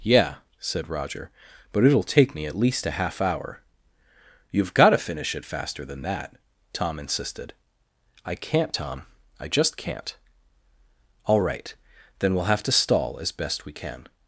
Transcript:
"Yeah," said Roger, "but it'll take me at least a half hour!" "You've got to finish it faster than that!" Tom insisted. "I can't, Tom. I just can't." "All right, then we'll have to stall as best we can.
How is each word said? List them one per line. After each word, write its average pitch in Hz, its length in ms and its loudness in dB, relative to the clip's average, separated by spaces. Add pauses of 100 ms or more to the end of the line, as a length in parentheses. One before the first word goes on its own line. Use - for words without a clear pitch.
"Yeah," 101 340 4 (240)
said 78 300 -6
Roger, 71 420 -8 (420)
"but 107 120 6
it'll 131 180 6
take - 300 4
me 76 140 -6
at 73 100 -6
least 123 300 0
a 80 40 0
half 87 300 -4
hour!" 87 400 -2 (880)
"You've 95 220 0
got 180 180 8
to - 60 4
finish 76 380 -6
it 73 100 -8
faster - 400 -8
than 67 200 -8
that!" - 340 -6 (360)
Tom 80 260 -4
insisted. - 560 -8 (680)
"I 87 100 -6
can't, - 400 -2
Tom. 69 340 -8 (340)
I 73 80 -10
just 143 300 0
can't." - 380 -8 (1080)
"All 107 160 4
right, 80 320 -4 (460)
then 95 140 2
we'll 90 120 0
have 107 180 2
to - 80 -2
stall 71 480 0
as - 120 -6
best - 340 -6
we 78 60 -10
can. 64 360 -12 (200)